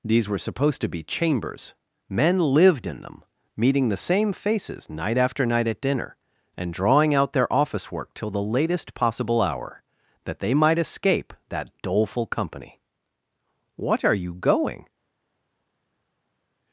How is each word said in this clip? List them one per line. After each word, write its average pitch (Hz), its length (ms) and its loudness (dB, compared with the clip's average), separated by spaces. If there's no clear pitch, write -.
These 110 240 2
were 101 100 -2
supposed 135 440 -2
to 104 80 -2
be 80 140 -6
chambers. 107 720 -4
Men 151 300 2
lived 151 480 4
in 65 140 -8
them, 50 220 -16
meeting 131 340 4
the 101 80 2
same 202 360 0
faces - 560 -4
night 110 280 -2
after 127 280 2
night 117 220 2
at 110 140 -4
dinner, 135 340 -2
and 90 160 -4
drawing 139 400 4
out 139 200 2
their 127 200 2
office 135 380 0
work 82 220 -8
till 107 180 -6
the 101 100 0
latest 143 520 -2
possible 117 480 0
hour, 67 420 -4
that 85 140 -6
they 104 140 0
might 156 260 4
escape - 540 -2
that 76 220 -6
doleful 104 420 0
company. 78 540 -8
'What 156 260 -2
are 120 120 2
you 90 180 -4
going 143 560 -2